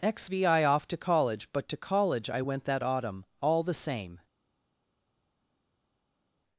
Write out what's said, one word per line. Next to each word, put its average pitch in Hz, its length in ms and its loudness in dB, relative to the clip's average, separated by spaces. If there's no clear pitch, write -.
X 220 280 -4
V 185 180 0
I 160 180 6
OFF 143 240 4
TO 170 80 -4
COLLEGE 139 560 0
BUT 143 160 -4
to 156 80 -6
college 170 540 0
I 123 120 -2
went 135 260 -2
that 135 180 -2
autumn, 120 400 -2
all 165 240 2
the 170 100 -2
same. 98 460 -8